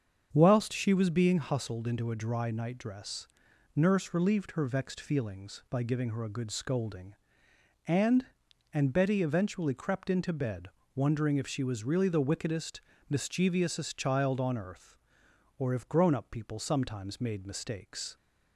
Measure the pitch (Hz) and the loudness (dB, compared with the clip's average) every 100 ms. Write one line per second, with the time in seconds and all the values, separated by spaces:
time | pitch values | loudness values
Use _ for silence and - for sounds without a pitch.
0 | _ _ _ 143 170 214 - - 196 190 | _ _ _ 6 8 8 4 -2 2 4
1 | 185 165 180 180 131 139 - 117 117 117 | 4 4 4 2 0 -4 -4 -4 -2 -2
2 | 117 113 110 117 117 113 117 123 110 98 | -2 -4 -2 -2 -2 -4 -6 -8 -10 -10
3 | 101 - - _ _ _ _ - 170 190 | -12 -12 -14 _ _ _ _ 2 4 4
4 | - 175 180 214 - - 135 151 - - | 0 0 2 0 -2 -4 -2 -2 -4 -12
5 | - 143 110 95 98 - _ 131 113 123 | -2 -2 -2 -10 -14 -16 _ -6 -2 -2
6 | 123 113 113 107 113 - - 127 110 95 | -2 -4 -6 -6 -8 -8 -4 -4 -4 -8
7 | 92 - _ _ _ _ _ _ - 175 | -14 -20 _ _ _ _ _ _ 0 2
8 | 220 254 - _ _ _ _ 151 139 175 | 4 2 2 _ _ _ _ 0 2 4
9 | 190 202 160 165 208 - 156 123 - 190 | 2 2 2 2 0 0 -2 -2 -4 -4
10 | - 185 175 156 127 90 90 _ _ - | 0 -2 0 -4 -4 -6 -12 _ _ 0
11 | 139 151 151 143 127 - 131 117 113 170 | 2 4 2 2 -2 -4 -2 -2 0 2
12 | 190 160 135 160 165 160 - - _ _ | 2 2 2 0 0 -4 -6 -14 _ _
13 | _ 143 - - 185 180 175 - 147 - | _ -4 -2 0 2 2 0 -2 -8 -4
14 | 143 135 135 131 127 123 92 92 - _ | -2 0 0 0 -2 -2 -8 -16 -20 _
15 | _ _ _ _ _ _ 127 127 - 151 | _ _ _ _ _ _ -2 -2 2 4
16 | 180 127 - 117 107 110 - 143 123 107 | 6 4 -2 -12 -10 -10 -2 0 0 -4
17 | 98 - 123 104 95 - - 101 95 - | -10 -4 -4 -4 -8 -10 -8 -10 -10 -12
18 | - - _ _ _ | -12 -12 _ _ _